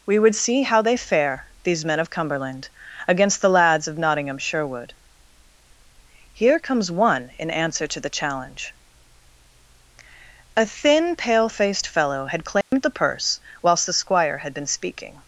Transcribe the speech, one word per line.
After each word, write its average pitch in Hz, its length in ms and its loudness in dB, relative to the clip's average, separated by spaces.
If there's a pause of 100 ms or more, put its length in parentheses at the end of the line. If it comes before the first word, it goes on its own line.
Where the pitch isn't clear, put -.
We 202 120 2
would 214 180 6
see 254 280 0
how 226 180 4
they 233 160 2
fare, 143 540 -2 (120)
these 165 220 -2
men 156 140 0
of 165 100 -2
Cumberland, 135 600 -6 (380)
against 196 340 2
the 196 80 4
lads 170 380 4
of 156 120 -8
Nottingham 147 400 -2
Sherwood. 135 560 -6 (1400)
Here 277 260 4
comes 220 320 -2
one 170 460 0
in 160 140 -6
answer 160 360 -2
to 151 120 -8
the 143 100 -6
challenge." - 640 -8 (1800)
A 220 80 4
thin, 311 500 2
pale 226 340 2
faced 202 380 -2
fellow 139 380 -2
had 165 200 -8
claimed 254 380 0
the 285 100 -2
purse - 500 -2 (200)
whilst 170 240 2
the 180 80 -6
Squire 165 440 0
had 147 160 -10
been 143 140 -8
speaking. - 500 -8 (100)